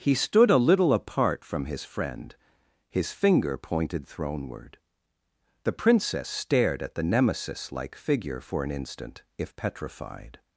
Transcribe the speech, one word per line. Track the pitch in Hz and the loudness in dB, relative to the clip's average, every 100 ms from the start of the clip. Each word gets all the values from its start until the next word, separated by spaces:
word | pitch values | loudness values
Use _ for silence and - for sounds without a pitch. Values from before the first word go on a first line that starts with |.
He | 143 | 2
stood | 131 - 208 233 | 0 4 6 8
a | 143 | 6
little | 123 185 170 | 6 4 4
apart | 110 - - 110 73 | 2 0 0 0 0
from | - 78 | -4 -6
his | 69 71 | -4 -6
friend, | - - 73 58 - - _ _ _ _ _ | -8 -6 -6 -6 -14 -18 _ _ _ _ _
his | - 82 | -4 -4
finger | - 202 170 73 | 0 4 4 2
pointed | 67 - 82 80 82 71 | -6 -2 -2 0 -4 -8
throneward. | - 73 76 67 57 58 - _ _ _ _ _ _ _ _ | -6 -6 -6 -8 -12 -16 -20 _ _ _ _ _ _ _ _
The | - | -6
Princess | - 226 240 - 71 - | 2 4 4 2 -6 -6
stared | - - 131 104 69 | -12 0 2 2 -2
at | 69 - | -6 -2
the | |
nemesis | 82 113 127 80 - - - | 0 2 2 0 -8 -10 -10
like | 65 67 - | -8 -8 -10
figure | - 139 73 64 | -2 -2 -2 -10
for | - 82 | -6 -4
an | 71 | -4
instant, | 71 65 - 57 - _ - | -4 -8 -10 -14 -14 _ -10
if | 82 - | -10 -6
petrified. | 104 - 71 - 50 50 55 - _ | -8 -8 -12 -12 -14 -14 -16 -20 _